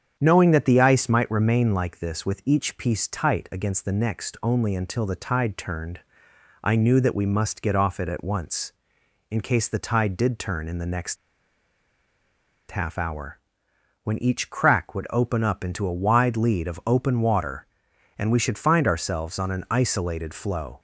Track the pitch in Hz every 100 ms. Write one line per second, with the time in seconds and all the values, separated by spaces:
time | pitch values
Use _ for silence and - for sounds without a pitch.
0 | _ _ 151 180 180 151 - 123 131 135
1 | - 117 120 110 110 120 117 95 90 -
2 | 85 78 95 98 - 147 - - 123 110
3 | - - 151 95 - 92 101 95 - 98
4 | 113 - - - 117 123 110 92 92 -
5 | 104 90 - 127 117 98 - 82 82 90
6 | _ _ _ _ _ _ - 113 110 131
7 | 123 - 101 101 107 - 107 98 98 -
8 | 87 85 90 101 76 - - _ _ _
9 | _ _ _ 110 - 120 - 107 - 113
10 | 107 92 127 117 - 82 80 85 87 87
11 | - - _ _ _ _ _ _ _ _
12 | _ _ _ _ _ _ - 98 85 90
13 | 82 78 71 - _ _ _ _ _ _
14 | - 110 123 123 - - 156 110 - 101
15 | - 120 123 117 110 92 90 87 98 87
16 | 101 117 123 113 117 98 82 85 - 123
17 | 135 120 113 101 73 67 _ _ _ _
18 | _ - 107 120 - 107 151 165 123 82
19 | - 82 82 - 95 95 - 123 123 107
20 | 87 82 80 - 104 87 69 69